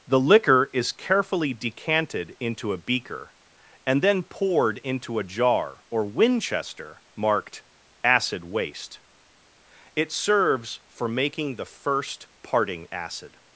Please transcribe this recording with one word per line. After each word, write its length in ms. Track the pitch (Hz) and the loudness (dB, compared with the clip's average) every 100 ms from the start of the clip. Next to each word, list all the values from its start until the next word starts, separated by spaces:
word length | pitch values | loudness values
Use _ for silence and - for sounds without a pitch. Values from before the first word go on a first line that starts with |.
| - | 4
The 120 | 131 | 2
liquor 500 | 135 214 185 131 135 | 8 6 8 4 4
is 180 | 131 120 | -2 -4
carefully 600 | - - 196 190 185 151 | -6 0 0 2 -2 -2
decanted 800 | 120 120 - - 160 160 98 87 - | -4 -8 -6 0 0 0 -4 -6 -6
into 340 | 117 113 110 | -6 -4 -4
a 40 | 92 | -4
beaker, 580 | 98 123 - 69 - _ _ _ - - | -2 -4 -4 -14 -14 _ _ _ -20 -8
and 160 | - 135 | 0 2
then 220 | 190 196 | 4 2
poured 560 | 175 - 196 170 117 107 | -2 -4 0 2 2 0
into 400 | 135 131 - 113 | -6 -6 -4 -4
a 40 | |
jar 600 | 95 98 123 107 73 67 _ | -4 0 2 2 -2 -10 _
or 160 | 113 | -4
Winchester 960 | 104 117 233 247 - 92 - - 76 76 _ | -2 2 2 2 -2 -4 -4 -12 -16 -18 _
marked 480 | - 107 104 - - _ _ _ _ | -2 2 2 -2 -20 _ _ _ _
"acid 400 | 120 127 - 95 | 2 2 0 -8
waste"; 560 | 85 107 82 - - - _ _ _ _ _ _ _ - - | -4 -4 -4 -8 -16 -18 _ _ _ _ _ _ _ -20 -8
it 160 | 151 156 | -4 -4
serves 680 | - - 208 175 131 117 - _ | -2 2 2 4 0 -2 -14 _
for 200 | - 117 | -6 -4
making 480 | 120 139 - 151 | -2 -2 -4 -6
the 100 | 110 | -6
first 600 | 95 - 143 139 - - - _ | -10 -6 -2 -2 -2 -12 -16 _
parting 440 | - 123 101 85 82 | -2 0 0 -4 -8
acid. 460 | 92 82 - 73 - _ | -10 -8 -12 -14 -20 _